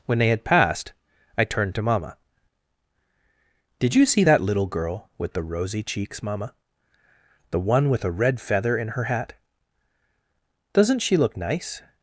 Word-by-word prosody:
When 120 - 0
they 115 -1 +4
had 115 -1 +1
passed - - +3 0.4
I - - +4
turned 100 -4 -2
to 110 - -2
mamma. 110 -6 -2 1.6
"Did 125 - +1
you 275 +1 +8
see 215 -7 +4
that 155 -5 +6
little 100 0 -1
girl 85 +3 -6
with - - -6
the 90 - -4
rosy 90 +6 -5
cheeks, 100 -1 -6
mamma? 105 -1 -7 1.0
The 85 - -1
one 125 +9 +2
with 125 -4 0
a 90 - -1
red 120 +6 0
feather 110 +4 0
in 115 -1 -5
her 120 +2 -4
hat. - - -3 1.4
Doesn't 230 +6 +4
she 210 -5 +2
look 145 - +1
nice?" 85 -2 -5
110 Hz, 160 wpm, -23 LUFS, 95-125 Hz, 1.6 s, you